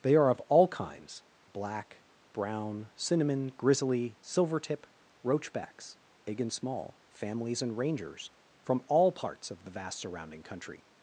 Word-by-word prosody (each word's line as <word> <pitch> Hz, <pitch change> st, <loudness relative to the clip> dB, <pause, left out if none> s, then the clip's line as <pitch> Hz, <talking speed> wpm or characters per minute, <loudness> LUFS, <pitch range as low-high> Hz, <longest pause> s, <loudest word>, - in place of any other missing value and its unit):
They 135 Hz, +2 st, +7 dB
are 150 Hz, -4 st, +8 dB
of 125 Hz, -, +3 dB
all 170 Hz, +5 st, +8 dB
kinds -, -, -10 dB, 0.3 s
Black, 105 Hz, +1 st, -8 dB, 0.3 s
Brown, 105 Hz, +1 st, -5 dB
Cinnamon, 145 Hz, -6 st, +1 dB
Grizzly, 130 Hz, -3 st, +2 dB
Silvertip, 160 Hz, -4 st, 0 dB, 0.4 s
Roachbacks, -, -, -3 dB, 0.3 s
big 105 Hz, +4 st, -6 dB
and 115 Hz, -3 st, -2 dB
small, 130 Hz, 0 st, -5 dB
families 115 Hz, +4 st, -4 dB
and 115 Hz, -3 st, -3 dB
rangers, 145 Hz, +4 st, -3 dB, 0.3 s
from 130 Hz, -1 st, 0 dB
all 170 Hz, +5 st, +7 dB
parts 175 Hz, -, -8 dB
of -, -, -13 dB
the -, -, -13 dB
vast -, -, -8 dB
surrounding 80 Hz, -3 st, -10 dB
country. -, -, -13 dB
125 Hz, 135 wpm, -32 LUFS, 105-150 Hz, 0.4 s, are